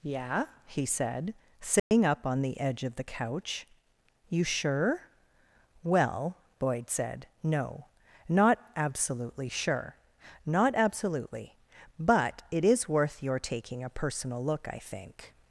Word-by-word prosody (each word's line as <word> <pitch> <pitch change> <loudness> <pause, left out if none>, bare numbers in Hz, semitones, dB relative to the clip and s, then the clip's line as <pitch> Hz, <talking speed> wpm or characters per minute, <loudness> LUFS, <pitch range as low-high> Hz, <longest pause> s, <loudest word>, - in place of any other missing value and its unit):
"Yeah?" 135 -3 -2 0.2
he 145 - -3
said, 140 - -1 0.3
sitting 220 +2 +5
up 145 -4 +2
on 130 0 +1
the 130 -2 -3
edge 135 -3 -2
of 130 -2 -4
the 130 - -5
couch. 130 - -5 0.6
"You 175 0 +2
sure?" 160 - +1 0.8
"Well," 175 -1 +2 0.2
Boyd 125 -3 -1
said, - - -2 0.2
"no. 145 -2 -2 0.4
Not 205 +7 +7 0.2
absolutely 135 -4 -2
sure. - - -2 0.5
Not 205 - +4
absolutely. 205 - 0 0.5
But 220 +7 +4
it 165 +2 0
is 240 0 +6
worth 150 -1 +2
your 130 -1 -1
taking 125 -1 -6
a 125 - -7
personal 125 -3 -4
look, 155 +2 -2
I - - -8
think." - - -14
145 Hz, 130 wpm, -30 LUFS, 130-175 Hz, 0.8 s, Not